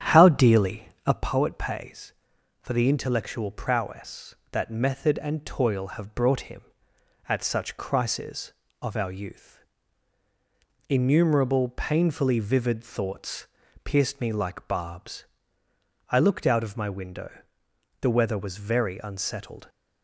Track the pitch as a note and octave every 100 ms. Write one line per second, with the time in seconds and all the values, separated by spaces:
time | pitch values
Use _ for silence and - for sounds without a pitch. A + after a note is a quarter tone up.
0 | - D#3+ F3+ C3 B2 A2+ G2 G2 - _
1 | - - - C3 D3 - - - - -
2 | - _ _ _ _ _ - A#2+ A#2+ D3
3 | C3+ A#2+ - - G#2 - - A#2+ G#2+ -
4 | - - - - _ A2 - A2+ C3 C3
5 | D#3 D3 D3+ D3+ D#3 - A#2+ G2 G2 -
6 | G#2 - B2 C3+ - - - _ _ _
7 | _ _ - G#2+ - A2+ - - - C3
8 | A#2 - - - - _ _ _ A#2+ G#2+
9 | F#2+ F#2+ G2+ - - _ _ _ _ _
10 | _ _ _ _ _ _ _ _ _ C3+
11 | B2+ D3+ E3+ D3 C3+ C3+ B2+ - - D#3
12 | F3 - C3 A#2+ G#2 C3 A#2+ A2 - -
13 | F#2+ - - - - _ _ - - C#3+
14 | C3+ - A#2+ G#2+ F2+ - _ F#2 E2+ E2+
15 | - - _ _ _ _ _ _ _ _
16 | _ B2+ F3 F#3+ C#3 A#2 A2 G#2 G#2 G2
17 | F#2 F#2 F#2 - _ _ _ _ _ _
18 | C3 A#2 A2 G#2+ G2 F#2+ G2+ A#2+ G#2 F#2
19 | G#2 F#2+ - G2+ - E2+ - _ _ _